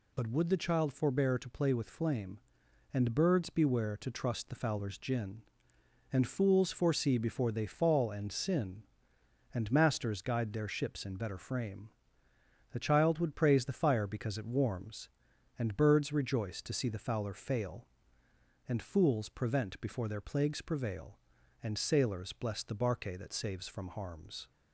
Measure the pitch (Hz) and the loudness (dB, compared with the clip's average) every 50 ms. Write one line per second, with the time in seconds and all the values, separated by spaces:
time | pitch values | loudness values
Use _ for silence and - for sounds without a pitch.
0 | _ _ _ - 117 113 117 147 175 170 185 175 - - 170 165 160 143 - - | _ _ _ -4 -4 0 0 0 2 2 0 0 2 0 0 2 0 -2 -2 0
1 | 156 147 127 143 139 131 127 123 - 123 - - 143 135 131 117 110 - - - | 0 2 2 2 2 2 2 0 -2 -6 -4 0 2 2 2 2 0 -6 -4 -2
2 | 160 160 143 113 98 95 95 - _ _ _ _ _ _ _ _ _ _ - 131 | 0 0 0 0 -2 -6 -10 -14 _ _ _ _ _ _ _ _ _ _ 0 2
3 | 123 117 113 143 160 175 180 185 170 - _ 165 156 139 123 120 110 107 104 - | 2 2 4 4 6 6 6 4 2 0 _ 2 4 4 4 2 0 -2 -4 -4
4 | - 131 120 - - 127 113 - - _ - - - 113 107 104 101 101 98 - | -6 -8 -6 -2 -2 -2 -2 -4 -8 _ -8 -4 -2 -2 -2 -2 -4 -6 -8 -8
5 | - - 131 123 107 95 101 113 - _ _ _ _ _ _ _ _ _ _ _ | -4 -2 -2 -2 -2 -6 -10 -12 -18 _ _ _ _ _ _ _ _ _ _ _
6 | _ _ - 131 127 - - - 196 196 190 190 190 - - - 180 170 156 - | _ _ 2 2 2 2 2 2 4 6 6 6 4 2 0 2 2 2 2 2
7 | - - 127 117 110 113 - - 127 117 107 113 110 101 - - 165 165 156 143 | 2 2 2 2 2 -2 0 0 0 0 0 -2 -4 -4 -2 0 2 4 4 4
8 | 123 107 101 101 101 101 - - - - 190 147 104 92 95 107 - _ _ _ | 2 0 -2 -4 -6 -4 -4 -4 -2 0 0 0 0 -2 -8 -12 -16 _ _ _
9 | _ _ _ _ _ _ _ _ _ _ - 123 113 104 120 147 160 156 - - | _ _ _ _ _ _ _ _ _ _ -4 -4 0 4 4 6 6 6 4 0
10 | - 117 104 98 - - 120 120 117 107 104 110 107 104 - - 143 113 - - | -2 -4 -4 -4 -2 -2 0 0 0 -2 -4 -6 -6 -4 -4 -4 -4 -4 -6 -8
11 | - 101 95 95 113 107 95 92 - - 131 127 117 101 98 98 104 110 _ _ | -8 -6 -6 -4 -4 -6 -6 -8 -6 -4 -4 -4 -4 -4 -8 -10 -14 -16 _ _
12 | _ _ _ _ _ _ _ _ _ _ _ _ _ _ - 120 - - 147 147 | _ _ _ _ _ _ _ _ _ _ _ _ _ _ -10 -6 0 2 4 4
13 | 156 165 165 156 170 160 - - 160 147 143 135 123 - 123 - - 151 131 110 | 6 4 2 0 -2 -4 0 4 6 6 6 6 4 0 -4 0 2 2 4 2
14 | 104 98 104 104 - 117 95 110 104 113 120 135 139 117 98 90 - 107 - - | 0 -2 -4 -4 -4 -4 -4 -4 -6 -2 2 2 2 2 0 -2 -6 -10 -12 -14
15 | - - _ _ _ _ _ _ _ _ _ - 120 113 101 - 151 147 147 151 | -16 -16 _ _ _ _ _ _ _ _ _ -2 -2 -2 2 4 6 6 6 6
16 | 147 - 147 151 135 123 139 120 104 90 - - - - 113 - - 120 107 107 | 4 2 -2 -2 0 0 0 -2 -2 -4 -8 -10 -8 -6 -4 -2 -2 -2 -4 -4
17 | - - 117 110 104 101 95 - - - 135 120 104 90 - - - _ _ _ | -4 -2 -2 -2 -2 -4 -6 -8 -4 -2 -2 -2 -2 -4 -8 -12 -16 _ _ _
18 | _ _ _ _ _ _ _ _ _ _ _ _ _ - 123 110 - - - 196 | _ _ _ _ _ _ _ _ _ _ _ _ _ -4 -4 -4 -4 0 2 4
19 | 185 147 120 107 107 - _ - 127 117 117 139 117 95 - - - 104 - - | 4 4 4 2 -4 -8 _ -4 -2 0 0 0 -2 -2 -6 -8 -8 -6 -4 -4
20 | 117 107 107 104 - - - 139 143 147 147 - - - 165 143 127 107 92 85 | -4 -4 -4 -6 -8 -4 -2 0 0 0 -2 -6 -6 -6 -4 -4 -2 -4 -6 -6
21 | - - 101 _ _ _ _ _ _ _ _ _ - 113 107 - - - 160 147 | -10 -14 -18 _ _ _ _ _ _ _ _ _ -6 -6 -4 -4 0 2 4 4
22 | 131 110 98 90 92 - - _ 123 113 104 - - - 110 101 123 123 123 - | 4 2 0 -6 -8 -12 -10 _ -6 -6 -4 -6 -6 -6 -2 0 0 0 0 0
23 | - 101 90 92 95 - - - - 107 95 90 - - - 107 95 90 - 107 | -4 -8 -8 -8 -10 -8 -8 -4 -4 -4 -4 -6 -8 -10 -8 -8 -8 -8 -8 -8
24 | 98 87 82 78 82 - - - - _ _ _ _ _ | -8 -8 -10 -12 -14 -12 -12 -14 -14 _ _ _ _ _